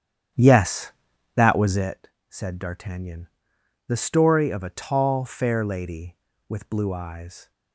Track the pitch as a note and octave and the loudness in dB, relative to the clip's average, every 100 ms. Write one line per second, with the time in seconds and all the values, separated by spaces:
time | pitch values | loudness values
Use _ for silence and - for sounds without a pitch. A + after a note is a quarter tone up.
0 | _ _ _ - B2+ A#2+ F#2 - - _ | _ _ _ 4 8 8 4 -6 -12 _
1 | _ _ _ - A2+ F2+ G#2 G2 F#2+ - | _ _ _ 4 4 4 0 0 -4 -8
2 | _ _ _ - G2 F2+ F#2+ F#2 - F#2 | _ _ _ -10 -8 -8 -10 -10 -10 -10
3 | F2+ E2 F2 _ _ _ _ _ - A#2 | -10 -12 -16 _ _ _ _ _ -6 -6
4 | - D#3+ D#3+ D#3 D3 F2 F2+ - - C#3 | 0 2 4 4 0 -4 -8 -10 -4 0
5 | C3+ C3+ B2+ - B2 A2+ G#2 F#2+ F2+ E2 | 0 -2 -6 -4 -2 0 -2 -4 -8 -10
6 | E2+ _ _ _ _ G#2+ - G#2+ G2+ F2+ | -12 _ _ _ _ -10 -6 -4 -4 -4
7 | F2 E2 F2 - - _ _ | -8 -12 -16 -18 -20 _ _